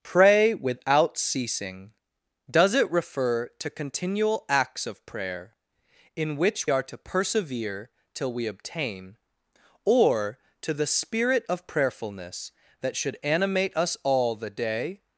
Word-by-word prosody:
Pray 205 Hz, +4 st, +7 dB
without 140 Hz, -, +2 dB
Ceasing. 100 Hz, -5 st, -2 dB, 0.6 s
Does 180 Hz, +6 st, +6 dB
it 275 Hz, -, +3 dB
refer 125 Hz, -8 st, -1 dB
to 150 Hz, -, -4 dB
continual 190 Hz, +10 st, -2 dB
acts 135 Hz, -2 st, +1 dB
of -, -, -10 dB
prayer, 90 Hz, +3 st, -8 dB, 0.6 s
in 155 Hz, -2 st, -3 dB
which 185 Hz, +9 st, +1 dB
are 135 Hz, 0 st, +3 dB
to -, -, -14 dB
persevere 130 Hz, -, -3 dB, 0.2 s
till 130 Hz, -3 st, -4 dB
we 120 Hz, -1 st, -4 dB
obtain, 105 Hz, -, -7 dB, 0.7 s
or 105 Hz, +3 st, +4 dB, 0.2 s
to 160 Hz, -, -3 dB
the 150 Hz, 0 st, -2 dB
spirit 240 Hz, -, +1 dB
of 180 Hz, +1 st, -4 dB
prayerfulness 105 Hz, -, -4 dB, 0.3 s
that -, -, -4 dB
should -, -, -2 dB
animate 190 Hz, +5 st, +1 dB
us 170 Hz, +2 st, +1 dB
all 130 Hz, -4 st, +2 dB
the 110 Hz, -1 st, -9 dB
day 115 Hz, -, -4 dB
140 Hz, 125 wpm, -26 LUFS, 115-180 Hz, 0.7 s, Pray